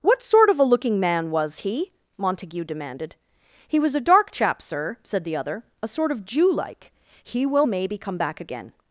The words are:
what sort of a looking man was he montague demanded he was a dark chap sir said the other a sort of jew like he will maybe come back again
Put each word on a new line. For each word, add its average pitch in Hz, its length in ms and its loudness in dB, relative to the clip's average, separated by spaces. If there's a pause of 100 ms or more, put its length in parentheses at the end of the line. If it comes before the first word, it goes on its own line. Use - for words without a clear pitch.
what 415 220 2
sort 440 260 6
of 311 100 2
a 277 40 6
looking 240 360 2
man 170 300 0
was 156 300 -2
he 247 340 -6 (240)
montague 180 460 -4
demanded 151 540 -10 (500)
he 311 120 0
was 294 140 2
a 285 80 0
dark 370 300 4
chap 185 280 -2
sir 160 440 -6
said 180 220 -4
the 160 100 -4
other 151 280 -6 (200)
a 220 40 -6
sort 311 240 -2
of 220 140 -6
jew 302 260 2
like 160 400 -6 (320)
he 254 240 -4
will 285 200 2
maybe 190 340 -2
come 185 220 -8
back 156 200 -4
again 123 340 -12 (180)